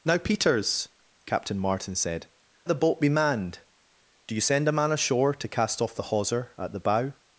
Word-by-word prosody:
"Now, 165 Hz, +1 st, +4 dB
Peters," 175 Hz, -, +1 dB, 0.4 s
Captain 100 Hz, -2 st, -2 dB
Martin 95 Hz, 0 st, -2 dB
said, 85 Hz, -3 st, -1 dB, 0.4 s
"the 170 Hz, -, +3 dB
boat 160 Hz, +2 st, +1 dB
be 145 Hz, -, +5 dB
manned. 145 Hz, -, +1 dB, 0.7 s
Do 110 Hz, -, -6 dB
you 110 Hz, -, -2 dB
send 140 Hz, +5 st, +3 dB
a -, -, +4 dB
man 150 Hz, 0 st, +2 dB
ashore 145 Hz, -2 st, +3 dB
to 145 Hz, -, -8 dB
cast 115 Hz, 0 st, -1 dB
off 115 Hz, 0 st, -2 dB
the -, -, -6 dB
hawser 120 Hz, +4 st, -1 dB
at -, -, -8 dB
the 100 Hz, -, -8 dB
bow. 115 Hz, +9 st, +1 dB
120 Hz, 185 wpm, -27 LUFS, 105-150 Hz, 0.7 s, be